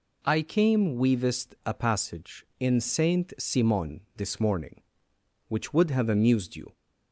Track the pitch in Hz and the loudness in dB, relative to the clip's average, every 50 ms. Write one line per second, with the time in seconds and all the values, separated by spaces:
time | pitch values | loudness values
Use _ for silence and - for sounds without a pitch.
0 | _ _ _ _ _ 139 151 160 160 - - 214 214 220 220 214 202 170 127 120 | _ _ _ _ _ 0 0 0 -2 -2 0 2 4 4 4 2 2 0 0 2
1 | 131 131 131 123 127 127 120 - - _ - _ _ 107 107 _ - 117 110 98 | 2 2 2 2 2 0 -2 -2 -8 _ -18 _ _ -6 -6 _ 0 0 0 0
2 | - - - 82 - - - - - _ _ _ 127 127 127 120 113 - - - | -4 -8 -10 -14 -14 -16 -20 -20 -20 _ _ _ 0 2 2 0 0 -2 -2 0
3 | 160 165 175 180 175 - - - - - - 131 117 113 110 95 82 78 73 - | 0 2 2 0 -2 -4 -8 -12 -10 -2 0 2 2 2 2 0 -2 -6 -10 -14
4 | - _ _ - 101 - - - 110 107 101 87 73 - - - _ _ _ _ | -18 _ _ -8 -8 -8 -4 -2 0 0 0 -2 -4 -10 -16 -20 _ _ _ _
5 | _ _ _ _ _ _ _ _ _ _ 110 107 - - - 156 175 156 135 127 | _ _ _ _ _ _ _ _ _ _ -6 -6 -6 -2 0 0 2 2 0 -2
6 | 117 113 104 104 110 120 120 107 95 - - - - - _ _ _ _ _ _ | 0 2 2 4 4 4 4 2 0 -8 -14 -16 -16 -18 _ _ _ _ _ _
7 | _ _ | _ _